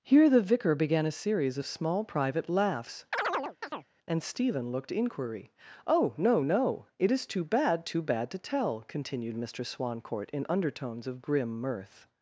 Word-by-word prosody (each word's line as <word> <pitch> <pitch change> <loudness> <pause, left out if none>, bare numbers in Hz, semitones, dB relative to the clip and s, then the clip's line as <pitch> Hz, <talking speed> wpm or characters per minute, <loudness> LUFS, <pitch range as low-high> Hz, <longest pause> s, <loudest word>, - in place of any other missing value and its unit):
Here 300 +3 +9
the 250 -2 +9
vicar 215 -5 +3
began 155 +1 +2
a 155 - +1
series 150 -7 -1
of 140 - -4
small 170 +8 -1
private 150 -4 -1
laughs, 185 -8 0 1.0
and 165 -1 -1
Stephen 230 - -1
looked 130 +1 -5
inquiry. 135 - -3 0.3
'Oh, - - +3
no, 225 0 +4
no! 200 - +1
it 190 +6 +3
is 260 0 +1
too 185 -4 -2
bad 170 - +2
too 165 - -1
bad 120 -6 -1
to 190 - -6
tell!' 195 - -2
continued 130 -6 -5
Mister 120 +1 -6
Swancourt 115 -5 -5
in 140 -1 -4
undertones 140 -9 -2
of 125 -1 -7
grim 130 -6 -1
mirth. 115 -7 -7
155 Hz, 160 wpm, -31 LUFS, 125-195 Hz, 1.0 s, Here